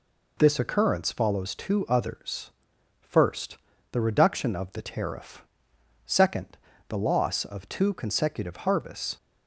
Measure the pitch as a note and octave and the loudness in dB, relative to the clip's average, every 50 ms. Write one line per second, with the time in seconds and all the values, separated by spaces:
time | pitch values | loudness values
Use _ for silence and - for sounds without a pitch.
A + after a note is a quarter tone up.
0 | _ _ _ _ _ _ _ - D3+ D3 - - A#2+ - - G3+ A3 F#3 G2 E2+ | _ _ _ _ _ _ _ 4 4 4 4 2 -2 0 2 2 2 2 2 0
1 | E2+ - - - A#2 G#2+ G2+ G2 F#2 G2 - - - - G3+ G#3 - - C3 B2 | -2 -6 -2 0 2 2 2 0 -2 -4 -8 -10 -4 -2 0 0 2 2 0 0
2 | G#2 F2+ F2 _ - - - - - - _ _ _ _ _ _ _ _ _ _ | 0 -2 -8 _ -10 -10 -10 -10 -10 -16 _ _ _ _ _ _ _ _ _ _
3 | _ _ - D#3+ C#3 - - - - - - _ _ _ _ _ _ _ - B2 | _ _ 4 4 4 4 2 -6 -12 -12 -14 _ _ _ _ _ _ _ -2 0
4 | A2+ A2+ G#2 B2 D#3+ F#3+ - - - B2 G2+ F2 F#2+ F#2 - A2 - - - - | 0 2 4 6 4 4 4 0 -2 -2 -2 -2 -6 -6 -8 -10 -10 -8 -6 -6
5 | G2 D#2+ - - - - - - - _ _ _ _ _ _ _ _ _ _ _ | -6 -4 -6 -8 -12 -16 -20 -20 -20 _ _ _ _ _ _ _ _ _ _ _
6 | _ - - - F#3+ F#3 - G2 F#2+ - - - _ - - _ _ _ A2 G2+ | _ -4 4 4 4 4 4 -4 -6 -6 -16 -20 _ -20 -20 _ _ _ -4 -2
7 | G2+ B2+ F3+ D#3 E2+ - - - - - G2+ G2 - - - - F#3+ G3+ G3 - | 0 2 2 2 0 0 -2 -6 -8 -6 -8 -10 -10 -10 -2 0 0 0 0 -2
8 | - G#2+ - - - D#3 - - G2+ F2+ E2+ - - F#3+ G3+ D#3+ - - - - | -4 -4 0 0 0 0 -2 -4 -6 -6 -8 -4 0 0 0 0 -2 -6 -12 -10
9 | - - - - _ _ _ _ _ | -8 -8 -10 -10 _ _ _ _ _